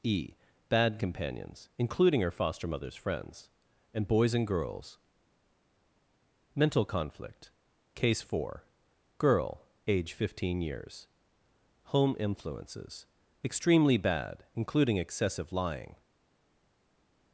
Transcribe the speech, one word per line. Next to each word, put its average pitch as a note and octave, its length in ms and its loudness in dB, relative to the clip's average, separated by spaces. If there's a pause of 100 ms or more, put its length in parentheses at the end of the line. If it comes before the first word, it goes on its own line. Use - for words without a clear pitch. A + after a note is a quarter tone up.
E, F#2+ 320 -2 (340)
Bad A2+ 300 2
companions, C2 680 -6 (100)
including D3 420 4
her F2 100 2
foster E2+ 380 -4
mother's C#2+ 260 -6
friends, B1+ 560 -8 (420)
and G#2+ 140 -2
boys A2+ 280 4
and A#2+ 120 2
girls. C#2+ 520 -4 (1600)
Mental C#3+ 300 2
Conflict. - 680 -6 (440)
Case A#2 260 0
four. - 460 -6 (500)
Girl, F#2 500 2 (200)
age F#2 240 0
fifteen F2+ 500 -2
years. - 460 -8 (760)
Home C#3 360 2
influences: - 840 -8 (380)
Extremely D3 540 4
bad, D2+ 460 -2 (100)
including A#2 440 2
excessive F2+ 540 -4
lying. F2+ 440 -4 (1400)